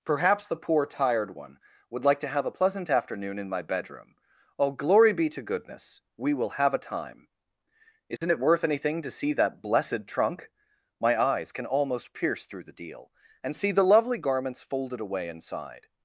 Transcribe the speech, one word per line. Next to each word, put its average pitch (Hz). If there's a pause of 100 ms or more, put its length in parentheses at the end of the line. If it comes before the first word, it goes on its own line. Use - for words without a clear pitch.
Perhaps 175
the 170
poor 156
tired 117
one 69 (300)
would 123
like 143
to 147
have 135
a 123
pleasant 185
afternoon 101
in 98
my 92
bedroom. 78 (440)
Oh, 139
glory 190
be 160
to 135
goodness! - (140)
we 143
will 113
have 139
a 127
time. 71 (800)
Isn't 165
it 147
worth 160
anything 151
to 135
see 143
that 107
blessed 110
trunk? - (480)
My 117
eyes 120
can 123
almost 135
pierce 143
through 92
the 78
deal 71 (340)
and 147
see 202
the 190
lovely 226
garments 131
folded 127
away 95
inside." 78 (180)